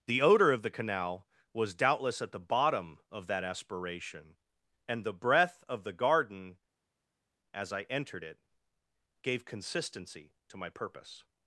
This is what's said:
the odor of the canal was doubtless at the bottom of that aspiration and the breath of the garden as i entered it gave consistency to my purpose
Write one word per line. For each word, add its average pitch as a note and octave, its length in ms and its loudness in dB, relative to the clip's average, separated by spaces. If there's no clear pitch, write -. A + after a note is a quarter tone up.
the A#2+ 140 2
odor F3 300 10
of A#2 120 2
the G#2+ 80 -2
canal F#2+ 580 -4
was A2 220 0
doubtless C3 480 2
at G#2+ 100 -6
the F#2+ 80 -10
bottom G#2 600 0
of F#2+ 160 -10
that F#2+ 160 -2
aspiration F2 920 -8
and A#2 160 -6
the G#2 100 -4
breath C#3+ 540 2
of A2 160 -6
the G2+ 100 -8
garden G2+ 640 0
as G2+ 180 -6
i G2+ 120 -4
entered B2+ 400 -6
it D#2+ 180 -14
gave B2+ 240 -4
consistency F#2+ 880 -10
to G2 100 -18
my F2+ 120 -8
purpose - 560 -12